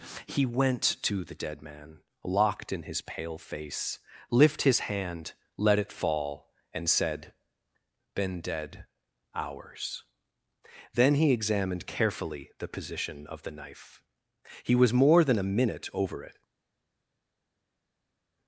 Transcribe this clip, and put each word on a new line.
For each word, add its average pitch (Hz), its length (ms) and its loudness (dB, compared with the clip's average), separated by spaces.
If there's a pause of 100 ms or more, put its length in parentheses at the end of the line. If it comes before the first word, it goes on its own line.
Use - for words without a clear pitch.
(240)
He 139 200 2
went 127 580 0
to 98 200 0
the 80 120 -10
dead 76 260 -6
man, 76 400 -14 (220)
locked 101 480 2
in 85 120 -4
his - 180 -6
pale 82 360 -6
face, - 640 -8 (300)
lift 143 340 6
his 127 180 4
hand, 90 520 -6 (240)
let 104 220 4
it 101 120 -4
fall, 73 600 -4 (220)
and 82 160 -2
said: 78 440 -2 (840)
"Been 92 260 -2
dead 78 440 -6 (500)
hours." - 680 -8 (920)
Then 131 220 4
he 147 160 4
examined 101 560 0
carefully 82 720 -4
the - 80 -6
position 76 600 -8
of 78 160 -10
the 80 80 -8
knife. 71 520 -16 (600)
He 123 120 4
was 123 180 6
more 147 300 8
than 131 160 4
a 95 40 0
minute 98 500 0
over 90 300 -2
it. 76 140 -16 (2000)